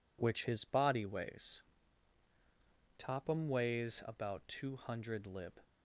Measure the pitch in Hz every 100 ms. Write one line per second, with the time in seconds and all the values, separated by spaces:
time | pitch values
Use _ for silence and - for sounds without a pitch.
0 | _ - 117 110 - 113 - 135 143 127
1 | 101 98 - - - - - _ _ _
2 | _ _ _ _ _ _ _ _ _ -
3 | - 135 - 160 156 131 120 117 117 -
4 | - 113 104 95 - - 135 131 - 117
5 | 110 110 101 95 87 - - _